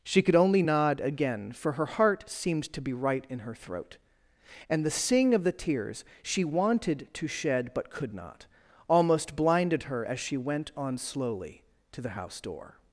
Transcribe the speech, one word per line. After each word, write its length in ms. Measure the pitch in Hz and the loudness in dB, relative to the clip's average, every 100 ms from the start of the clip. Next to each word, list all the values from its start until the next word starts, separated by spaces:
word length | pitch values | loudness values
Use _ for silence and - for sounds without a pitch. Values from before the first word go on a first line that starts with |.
She 180 | - 190 | 4 4
could 140 | 190 | 6
only 280 | 170 185 196 | 6 6 4
nod 400 | 160 151 151 143 | 4 4 2 2
again, 520 | 131 147 135 110 101 | -2 0 -2 -2 -8
for 200 | - 156 | -4 -4
her 140 | 139 151 | -2 -4
heart 420 | - 220 196 - | 4 4 4 -6
seemed 440 | - - 160 - | -6 -2 -2 -4
to 80 | - | -8
be 120 | 135 | -6
right 340 | 123 135 135 135 | -2 0 -2 -4
in 120 | 127 | -10
her 140 | 110 | -10
throat, 420 | 113 - 87 - - _ _ _ _ - - - | -12 -10 -10 -10 -18 _ _ _ _ -20 -20 -4
and 160 | 160 | -2
the 60 | 156 | 0
sing 440 | - - 254 262 | -2 2 4 6
of 100 | 226 | 4
the 80 | 175 | 2
tears 520 | 175 - 135 107 110 - - | 0 -2 -2 -2 -10 -16 -16
she 220 | - - | -4 -2
wanted 640 | 165 165 208 233 185 143 147 | 0 2 2 2 0 -4 -6
to 120 | - 156 | -8 -6
shed, 460 | - 156 127 123 | -2 0 0 0
but 160 | 127 - | -6 -6
could 240 | - 123 | -8 -8
not, 320 | 98 87 - - _ _ - - | -8 -14 -16 -20 _ _ -20 2
almost 480 | 170 170 156 - 147 | 4 6 2 0 0
blinded 480 | 160 170 180 160 | 2 4 2 0
her 200 | - 123 | -2 -6
as 160 | 113 127 | -4 -6
she 160 | - 139 | -4 -4
went 340 | 127 147 156 - | -2 -4 -6 -6
on 220 | 135 127 | -6 -4
slowly 640 | - 143 123 101 80 - _ _ _ | -6 -4 -4 -4 -8 -14 _ _ _
to 80 | - | -10
the 100 | 120 | -8
house 300 | 95 87 - | -8 -10 -10
door. 380 | 104 78 - - _ | -10 -10 -14 -20 _